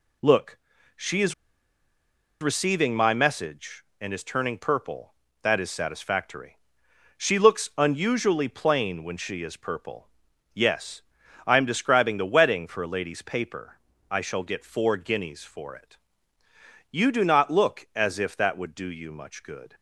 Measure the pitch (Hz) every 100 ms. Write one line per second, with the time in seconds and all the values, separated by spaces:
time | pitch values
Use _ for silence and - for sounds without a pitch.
0 | _ _ 135 123 - - _ _ _ _
1 | - 185 196 - _ _ _ _ _ _
2 | _ _ _ _ 151 - 185 185 135 113
3 | 113 113 143 - 80 76 - - _ _
4 | 101 95 - 131 127 113 - 139 - 67
5 | - _ _ _ 110 107 90 - 80 78
6 | - 95 - 73 65 _ _ _ _ _
7 | _ _ - 196 214 214 - - 147 143
8 | 208 240 214 160 135 - 156 147 101 85
9 | 82 87 - 92 82 - - 80 - 55
10 | _ _ _ _ _ 101 113 76 - -
11 | _ _ _ - - 127 127 117 - 127
12 | 117 104 95 139 156 95 82 - 85 92
13 | 87 85 - 123 113 71 57 _ _ _
14 | _ 98 92 95 90 95 - 120 113 101
15 | 90 110 85 73 - - 71 64 _ -
16 | _ _ _ _ _ _ - - _ 151
17 | 254 240 175 147 143 165 202 - - 110
18 | 107 95 98 - 101 82 87 78 90 82
19 | 80 78 69 - - 71 62 _